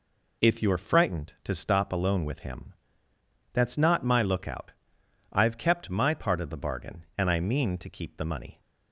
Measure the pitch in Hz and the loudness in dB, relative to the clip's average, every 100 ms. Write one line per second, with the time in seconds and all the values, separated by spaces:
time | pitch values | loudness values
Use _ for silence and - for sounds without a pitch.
0 | _ _ _ _ 113 113 104 90 - - | _ _ _ _ 4 4 0 0 2 2
1 | 175 85 73 - - 92 - 98 98 90 | 2 -2 -8 -10 -4 -4 2 0 2 0
2 | 92 98 76 73 - 64 - - _ _ | 0 0 -2 -6 -8 -10 -14 -20 _ _
3 | _ _ _ _ _ - 120 - 160 175 | _ _ _ _ _ 0 0 2 2 2
4 | 123 123 101 92 - 65 - _ _ _ | 2 2 2 0 -2 -10 -12 _ _ _
5 | _ _ _ - 113 113 170 175 - 92 | _ _ _ 2 2 2 0 0 -2 -2
6 | 135 156 - 85 80 76 73 64 - 85 | 0 -2 -2 -2 -2 -6 -6 -6 -10 -14
7 | - - 92 85 90 135 117 90 90 - | -12 -2 0 2 0 0 0 -2 -8 -10
8 | 78 - 80 73 58 - _ _ _ | -10 -6 -4 -4 -8 -20 _ _ _